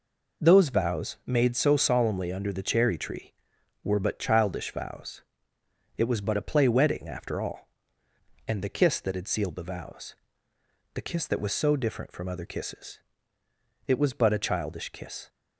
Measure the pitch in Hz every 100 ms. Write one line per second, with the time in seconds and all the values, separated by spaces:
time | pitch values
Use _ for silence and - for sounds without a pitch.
0 | _ _ _ _ 160 190 151 110 87 85
1 | - - - 123 120 120 143 147 - 123
2 | 113 95 87 92 101 95 - 117 120 80
3 | - - - _ _ _ _ _ - 104
4 | 98 - - 113 104 - - - - -
5 | - - _ _ _ _ _ _ _ -
6 | 120 113 101 104 - 151 131 117 151 -
7 | 80 69 - 85 104 - _ _ _ _
8 | _ _ _ - - 107 101 - 180 -
9 | 95 92 90 - 95 78 85 90 - -
10 | - - _ _ _ _ _ _ _ -
11 | - 170 - - 101 - 151 147 113 -
12 | - - 92 90 87 - - - - -
13 | _ _ _ _ _ _ _ _ - 131
14 | 143 - 110 104 - 90 76 80 - -
15 | - - - _ _